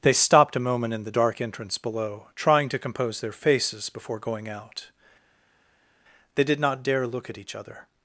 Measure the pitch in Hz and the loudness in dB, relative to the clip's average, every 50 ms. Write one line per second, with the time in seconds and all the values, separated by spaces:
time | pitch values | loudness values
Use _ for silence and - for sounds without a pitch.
0 | - 139 131 - - - - 151 147 - - 131 123 123 123 120 120 113 113 110 | 6 6 6 6 6 8 8 8 8 6 2 -2 0 0 0 0 -2 -2 -4 -6
1 | 104 110 107 120 117 117 107 - 120 113 101 - 113 95 - - - 120 110 113 | -6 -2 0 2 2 2 2 -2 -8 -8 -8 -12 -10 -10 -10 -6 -6 -6 -4 -4
2 | 110 107 104 104 - - _ - - 160 151 147 143 127 - 131 - 131 117 - | -4 -4 -6 -12 -16 -20 _ 0 4 4 4 4 4 0 -4 -6 -6 -6 -4 -4
3 | 127 117 107 - - 110 104 - - 156 139 123 - - - 107 - - _ 123 | -4 -4 -4 -6 -8 -10 -10 -2 2 2 4 4 2 -4 -6 -8 -12 -12 _ -12
4 | - - 113 107 - 113 113 107 107 110 107 104 107 110 - - - - _ _ | -10 -8 -10 -6 -4 -6 -6 -6 -8 -10 -10 -12 -12 -14 -16 -16 -18 -18 _ _
5 | _ _ _ _ _ _ _ _ _ _ _ _ _ _ _ _ _ _ _ _ | _ _ _ _ _ _ _ _ _ _ _ _ _ _ _ _ _ _ _ _
6 | _ _ _ _ _ _ _ 147 139 139 147 143 147 139 135 131 127 139 135 135 | _ _ _ _ _ _ _ 0 2 2 2 2 2 0 0 -2 -2 0 0 0
7 | 127 117 120 123 - - 110 104 98 - - 107 104 - - - - _ _ _ | 0 -2 -4 -6 -8 -8 -14 -14 -14 -12 -14 -14 -14 -14 -16 -18 -20 _ _ _